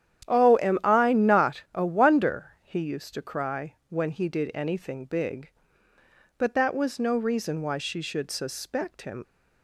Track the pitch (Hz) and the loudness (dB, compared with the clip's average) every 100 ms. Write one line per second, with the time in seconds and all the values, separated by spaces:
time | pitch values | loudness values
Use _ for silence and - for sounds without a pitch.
0 | _ _ - 247 247 233 190 190 202 220 | _ _ 0 6 8 6 4 0 4 4
1 | 240 240 214 208 135 - _ - 175 175 | 4 4 6 6 4 -2 _ -6 -4 4
2 | 269 302 160 - - _ _ 175 160 143 | 4 6 2 -2 -12 _ _ -6 -6 -8
3 | - 151 - 151 135 135 151 _ _ 165 | -10 -12 -10 -6 -6 -6 -10 _ _ -4
4 | 160 156 175 156 147 - 147 185 - 135 | -4 -2 -4 -2 -4 -4 -4 -6 -8 -12
5 | 131 165 127 123 139 _ _ _ _ _ | -6 -4 -4 -8 -14 _ _ _ _ _
6 | _ _ _ _ 247 262 262 269 277 - | _ _ _ _ -2 0 0 0 -4 -2
7 | 233 240 226 233 185 156 151 143 - 175 | -2 -2 -2 -2 -4 -6 -4 -6 -6 -8
8 | 156 156 139 - 131 - - 254 349 - | -6 -6 -6 -8 -8 -10 -8 -8 -8 -12
9 | - 120 - _ _ _ | -14 -12 -14 _ _ _